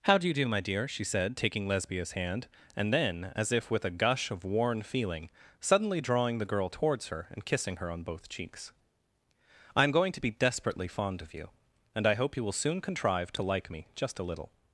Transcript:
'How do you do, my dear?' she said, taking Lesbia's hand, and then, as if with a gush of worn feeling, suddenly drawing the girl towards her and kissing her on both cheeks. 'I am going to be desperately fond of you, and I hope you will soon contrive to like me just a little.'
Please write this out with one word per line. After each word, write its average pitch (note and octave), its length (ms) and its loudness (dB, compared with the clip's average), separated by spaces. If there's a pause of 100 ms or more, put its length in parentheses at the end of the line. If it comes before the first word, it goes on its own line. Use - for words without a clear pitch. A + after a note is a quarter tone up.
'How G3 120 8
do F3+ 100 2
you E3+ 60 2
do, C#3 140 2
my G#2+ 140 4
dear?' G2+ 260 0
she - 160 -6
said, G2+ 340 0
taking G#2 300 0
Lesbia's F#2 460 -2
hand, F#2 340 -4 (280)
and G#2 160 0
then, F#2+ 440 0
as A2 160 0
if A#2+ 180 2
with A2 160 0
a F#2 60 0
gush A2 400 2
of F2+ 120 -6
worn A2 380 0
feeling, F#2+ 480 -4 (300)
suddenly G3 420 2
drawing A#2+ 380 2
the G#2+ 60 0
girl G2 240 0
towards D3+ 400 -2
her D#2+ 220 -6
and - 140 -10
kissing G2 320 -2
her F2 140 -4
on E2+ 100 -6
both E2 280 -8
cheeks. - 440 -10 (1000)
'I C3+ 80 6
am C#3+ 80 4
going F3 200 4
to - 100 -8
be B2 100 2
desperately A2 560 0
fond F#2 340 -2
of D#2+ 140 -14
you, D2+ 160 -10 (420)
and G#2+ 120 2
I G#2+ 80 8
hope B2+ 200 0
you B2 100 -2
will G2+ 120 -2
soon E3 240 0
contrive F#2+ 540 0
to - 80 -4
like F#2+ 280 -2
me D#2 240 -10
just - 240 -6
a F#2+ 60 -4
little.' E2 260 -6 (240)